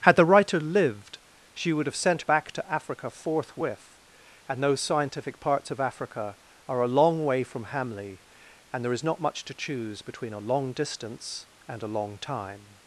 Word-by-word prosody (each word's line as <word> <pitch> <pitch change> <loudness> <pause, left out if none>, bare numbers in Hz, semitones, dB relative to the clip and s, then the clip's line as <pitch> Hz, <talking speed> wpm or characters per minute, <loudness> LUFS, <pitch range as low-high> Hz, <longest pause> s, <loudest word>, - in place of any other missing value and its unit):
Had 180 - +10
the 175 - +10
writer 195 0 +8
lived, 155 - +1 0.3
she 165 - 0
would 150 -1 0
have 145 - -3
sent 180 -3 +3
back 155 0 +3
to - - -7
Africa 155 - -4
forthwith; 160 -3 -4 0.5
and 135 0 -4
those 140 -1 +3
scientific 150 -4 -1
parts 140 -2 0
of - - -6
Africa 105 -5 -4 0.3
are 125 -2 0
a 120 - +3
long 155 +5 +5
way 130 -3 +2
from 120 -3 -9
Hamley; 100 -7 -6 0.5
and 125 -1 -3
there 120 - 0
is 120 +2 -2
not 160 0 -1
much 150 - -2
to 135 - -9
choose 110 -10 -6
between 115 0 -10
a 105 - -8
long 125 +4 -1
distance 150 +1 -6 0.2
and 115 - -10
a 110 - -6
long 105 -1 -4
time. 100 +1 -8
135 Hz, 180 wpm, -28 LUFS, 110-155 Hz, 0.5 s, Had